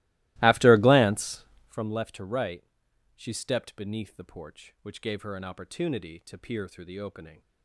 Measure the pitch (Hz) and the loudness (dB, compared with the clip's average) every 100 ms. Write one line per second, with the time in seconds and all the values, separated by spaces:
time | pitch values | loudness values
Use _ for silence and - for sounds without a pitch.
0 | _ _ _ - 117 113 123 110 120 139 | _ _ _ 2 4 8 8 10 8 8
1 | 104 104 - - - - _ - 110 110 | 6 0 -6 -12 -18 -20 _ -10 -6 -6
2 | 110 - 95 127 107 87 _ _ _ _ | -8 -12 -8 -4 -4 -8 _ _ _ _
3 | _ _ - 110 - 123 - - 101 110 | _ _ -10 -10 -2 -4 -4 -12 -8 -8
4 | 104 - 92 - 78 - - _ 104 - | -10 -14 -18 -16 -16 -18 -20 _ -18 -10
5 | 113 104 107 95 95 90 90 - 170 120 | -8 -6 -8 -10 -10 -12 -16 -6 -4 -4
6 | 82 82 - 98 - 113 92 - 87 95 | -8 -18 -18 -20 -8 -8 -8 -12 -14 -10
7 | 101 - 80 82 _ _ | -10 -12 -20 -20 _ _